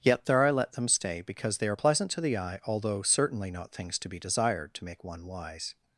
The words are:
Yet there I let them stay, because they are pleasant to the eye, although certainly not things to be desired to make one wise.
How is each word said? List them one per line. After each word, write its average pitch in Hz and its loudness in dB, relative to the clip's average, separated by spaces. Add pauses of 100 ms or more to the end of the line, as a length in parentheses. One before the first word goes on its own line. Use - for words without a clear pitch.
Yet 123 6
there 131 6
I 143 6
let 131 0
them 120 -2
stay, 87 0
because 101 -4
they 107 0
are 104 0
pleasant 151 2
to - -4
the 143 0
eye, 92 -6
although 107 -2
certainly 113 0
not 90 -10
things 90 -8
to 92 -8
be 90 -8
desired 95 0
to - -10
make 87 -12
one 85 -12
wise. 82 -10 (220)